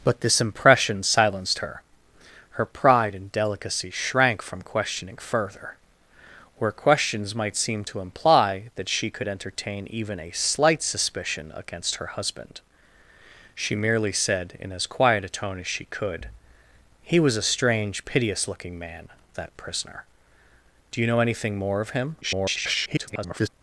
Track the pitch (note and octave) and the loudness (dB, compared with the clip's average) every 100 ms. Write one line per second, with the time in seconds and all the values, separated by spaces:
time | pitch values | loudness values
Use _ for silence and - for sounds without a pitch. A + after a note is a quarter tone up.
0 | - - A#2 - A2 - C3+ B2+ - G2+ | 0 0 2 2 2 4 8 8 6 -2
1 | - - G#2+ G2 F#2+ - - - _ _ | 2 6 6 4 -4 -2 -4 -10 _ _
2 | _ - - - - - A2+ - C#3 B2 | _ -20 -20 -20 -10 -4 -4 4 6 6
3 | A2 G2 G2 A2 G#2+ G2+ - - F2+ - | 4 -4 -4 0 0 -2 -4 -6 -6 -6
4 | - C3 C3 G#2+ - F#2 - A2 G2+ - | 0 4 4 4 -8 -12 -2 -2 -2 -4
5 | F2+ - - A#2 G2 - - - _ _ | -8 -14 -2 0 0 -8 -14 -16 _ _
6 | _ - - - - - A2 - D3 D3 | _ -20 -20 -20 -20 -2 -2 2 4 4
7 | - A2 G2+ A2+ G#2+ - - G#2+ G2+ G#2 | 4 -2 -4 -4 -2 -2 -2 -2 -4 -8
8 | F#2 - D#3+ D3+ G#2 F#2+ A#2 - - - | -10 0 6 6 6 -2 -8 -8 -4 -2
9 | A2 - G#2 G2 G2 - - G2+ G2 A2+ | -4 -4 -6 -4 -8 -8 -6 -6 -6 -6
10 | G#2 F#2+ E2 - - - D#3 D#3+ - - | -4 -6 -6 -2 -2 4 4 4 -2 -2
11 | - F#2+ F2 - D#2 - - E2+ - - | -2 -4 -6 -6 -8 -12 -12 -6 -6 -4
12 | E2+ - G2+ - - - _ _ _ _ | -6 -4 -6 -8 -16 -18 _ _ _ _
13 | - - - - - - - G#2 G#2+ A2+ | -20 -20 -20 -20 -20 -8 -2 0 2 2
14 | G#2 - - F#2+ F2 - G2 F2+ - - | 2 0 0 0 -2 -10 -12 -6 -6 4
15 | C3 G#2+ F#2 - G2+ F#2 F2+ - F2+ - | 4 4 -2 -6 -6 -6 -6 -6 -8 -6
16 | G2+ E2+ - - - - _ - _ _ | -4 -4 -10 -16 -20 -20 _ -20 _ _
17 | - E3+ D3+ A2 - - B2 A2 G#2 F#2+ | 2 4 6 4 0 2 2 2 0 -6
18 | - C#3 A2 F#2 - F2+ F2+ F2 E2 E2 | -10 -4 -4 -2 -6 -6 -10 -10 -12 -14
19 | E2 - _ - D#2+ - - - - - | -18 -20 _ -14 -14 -12 -8 -8 -8 -14
20 | - _ _ _ _ _ _ _ _ - | -18 _ _ _ _ _ _ _ _ -2
21 | A#2 A#2 A#2 A2+ A2+ G2+ G2 G2+ A2 B2+ | 2 4 2 0 -2 -2 -2 -2 -2 -4
22 | C3+ D#3+ - F#3+ C3+ - - - - - | -4 -6 -4 0 0 -2 -2 -4 -2 -4
23 | - - F2+ - A2 _ | -4 -8 -6 -2 -2 _